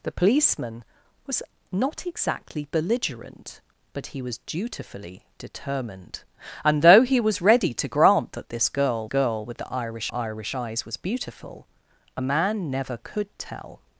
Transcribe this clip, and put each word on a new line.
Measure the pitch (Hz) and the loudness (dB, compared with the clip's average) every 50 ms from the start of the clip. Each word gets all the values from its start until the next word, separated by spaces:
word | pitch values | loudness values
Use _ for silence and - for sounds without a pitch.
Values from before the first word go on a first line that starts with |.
| - | -6
The | - | -6
policeman | - - 175 196 247 294 - - - - 135 117 113 117 120 _ _ _ _ _ _ _ _ | 0 2 4 4 4 4 2 2 0 -2 -4 -6 -8 -10 -14 _ _ _ _ _ _ _ _
was | - 262 - - _ _ _ _ _ | -8 -8 -8 -8 _ _ _ _ _
not | - 185 240 294 - - - | -2 0 0 -2 -2 -6 -8
exactly | 359 - - - 170 131 135 _ - - 151 147 _ | -8 -6 -4 -4 -4 -4 -4 _ -8 -8 -8 -6 _
belligerent, | - 160 160 185 226 247 - - 123 113 - - - - - - - - _ _ _ _ _ _ _ | -2 -2 2 2 0 0 0 -6 -6 -8 -12 -14 -16 -16 -16 -16 -16 -18 _ _ _ _ _ _ _
but | 139 135 | -8 -8
he | - - 139 | -6 -8 -6
was | 123 123 120 - | -6 -6 -6 -8
dutifully | _ - - 165 214 240 - - 131 - - 104 98 87 92 - _ _ _ | _ -6 -4 -4 -4 -4 -6 -10 -10 -10 -12 -12 -12 -12 -14 -16 _ _ _
determined. | _ - - - - - 143 139 135 123 110 95 95 90 - - - - _ _ _ - - - - - | _ -14 -12 -12 -10 -6 -4 -4 -4 -4 -6 -8 -12 -14 -14 -16 -16 -18 _ _ _ -18 -16 -16 0 2
And | 151 151 147 | 2 4 8
though | 143 170 185 226 262 | 10 10 10 10 10
he | 247 269 247 | 6 2 4
was | 214 214 202 - | 4 2 0 4
ready | 170 196 233 240 214 147 117 | 6 6 6 6 4 0 0
to | - - | -2 -6
grant | 131 - 147 156 185 208 165 120 107 | -2 4 6 6 8 6 4 0 -2
that | - - - _ | -10 -12 -8 _
this | - 120 - - | -4 -2 -2 -2
girl | - 139 139 135 117 113 110 | 0 2 2 2 2 -2 -4
girl | 110 - 139 135 120 113 107 107 | 0 0 2 2 2 0 -2 -4
with | 120 120 | -8 -8
the | - - | -8 -6
Irish | - - 131 120 113 113 113 - - | -6 -4 -4 -4 -4 -6 -6 -6 -4
Irish | 113 120 117 110 110 110 107 - - | -2 -2 -2 -2 -4 -6 -6 -4 -4
eyes | 131 120 113 113 117 - | -4 -4 -4 -4 -6 -6
was | 113 - | -8 -12
beautiful, | - - 175 233 254 - - - - - - - - - _ _ _ _ _ _ _ _ _ _ | -6 -4 -4 -4 -2 -4 -8 -10 -12 -12 -12 -12 -14 -16 _ _ _ _ _ _ _ _ _ _
a | - | -4
man | 131 131 139 151 175 202 220 214 180 - | -2 0 0 0 0 0 0 -2 -2 -2
never | - 135 131 - 127 | -2 -2 -2 -4 -6
could | 113 _ - - 208 208 _ _ - | -8 _ -6 -4 -4 -4 _ _ -16
tell. | - - - - - - - - _ _ _ | -12 -10 -10 -10 -10 -14 -16 -18 _ _ _